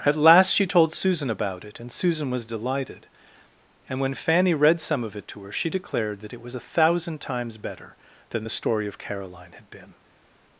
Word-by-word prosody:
At 145 Hz, 0 st, +3 dB
last 165 Hz, +5 st, +8 dB
she 200 Hz, -, +4 dB
told 165 Hz, -3 st, +3 dB
Susan 170 Hz, -8 st, +1 dB
about 100 Hz, -5 st, -4 dB
it, 105 Hz, 0 st, -14 dB
and 120 Hz, +1 st, -10 dB
Susan 155 Hz, -5 st, 0 dB
was 125 Hz, -3 st, -3 dB
delighted, 125 Hz, +4 st, -5 dB, 0.8 s
and 130 Hz, -, -5 dB
when 135 Hz, 0 st, -1 dB
Fanny 175 Hz, +3 st, +2 dB
read 155 Hz, +3 st, +4 dB
some 150 Hz, -5 st, 0 dB
of 110 Hz, -2 st, -8 dB
it 105 Hz, -, -10 dB
to 100 Hz, -, -11 dB
her 100 Hz, -, -13 dB
she 165 Hz, -, -2 dB
declared 110 Hz, -, -4 dB
that 105 Hz, +2 st, -12 dB
it 120 Hz, -, -12 dB
was 120 Hz, +1 st, -9 dB
a 120 Hz, -, -9 dB
thousand 165 Hz, -1 st, +1 dB
times 120 Hz, -5 st, -5 dB
better -, -, -11 dB, 0.3 s
than 110 Hz, -1 st, -5 dB
the 110 Hz, -, -7 dB
story 110 Hz, -2 st, 0 dB
of 100 Hz, -, -10 dB
Caroline 95 Hz, -3 st, -10 dB
had -, -, -21 dB
been. -, -, -18 dB
130 Hz, 205 wpm, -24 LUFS, 110-160 Hz, 0.8 s, last